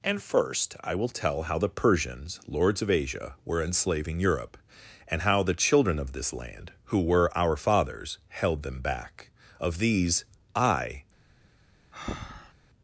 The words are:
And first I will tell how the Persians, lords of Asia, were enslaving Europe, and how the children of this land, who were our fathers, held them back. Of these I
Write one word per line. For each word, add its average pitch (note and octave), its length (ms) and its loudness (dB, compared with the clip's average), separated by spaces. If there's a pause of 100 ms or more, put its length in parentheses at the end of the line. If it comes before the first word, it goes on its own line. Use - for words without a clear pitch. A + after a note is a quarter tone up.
And G3+ 180 -2
first - 600 0
I E2+ 140 -2
will A2 140 0
tell D#2 340 -2
how D#2+ 140 -2
the F#2+ 120 2
Persians, D2+ 800 0
lords F2+ 340 2
of G#2 80 -2
Asia, D2+ 460 -2 (100)
were E2 180 -2
enslaving E2 560 -2
Europe, E2+ 380 0 (500)
and E2 160 -4
how G2 200 4
the F2+ 120 2
children G#2 440 4
of C2+ 140 -6
this C2+ 200 -6
land, A#1+ 400 -12 (120)
who G#2 160 0
were F2 360 4
our E2 200 2
fathers, D2+ 640 0 (100)
held D#2+ 340 -2
them C2 180 -8
back. B1+ 500 -8 (300)
Of E2+ 180 -2
these F#2+ 460 2 (300)
I D#2 500 0 (1800)